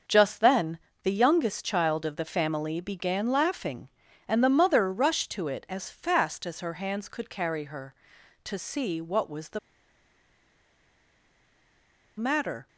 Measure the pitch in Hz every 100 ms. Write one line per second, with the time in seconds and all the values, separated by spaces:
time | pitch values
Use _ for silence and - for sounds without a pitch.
0 | - 208 202 - 233 254 160 165 _ _
1 | - 196 254 339 240 - - 185 165 156
2 | 156 151 160 185 156 156 156 160 180 190
3 | 180 190 226 269 320 - 160 123 123 _
4 | _ _ - 226 254 277 359 285 190 190
5 | 285 320 - - 156 131 - 190 - -
6 | - 349 156 - 175 160 170 160 190 202
7 | - - 226 - 170 160 147 147 135 _
8 | _ - - _ - 196 - 285 240 165
9 | 165 202 - 151 156 - _ _ _ _
10 | _ _ _ _ _ _ _ _ _ _
11 | _ _ _ _ _ _ _ _ _ _
12 | _ - 240 302 233 120 -